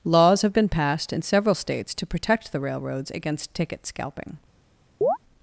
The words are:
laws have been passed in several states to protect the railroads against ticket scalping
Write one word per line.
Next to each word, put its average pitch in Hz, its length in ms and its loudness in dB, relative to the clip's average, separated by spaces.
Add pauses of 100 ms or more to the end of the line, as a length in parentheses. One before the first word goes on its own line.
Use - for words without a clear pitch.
laws 170 380 6
have 202 120 2
been 208 160 4
passed 151 440 -2
in 160 80 -2
several 202 320 2
states - 400 -6
to - 140 -8
protect - 440 -2
the 151 80 -4
railroads 135 520 -6
against 151 420 -6
ticket - 320 -6
scalping - 540 -10 (1040)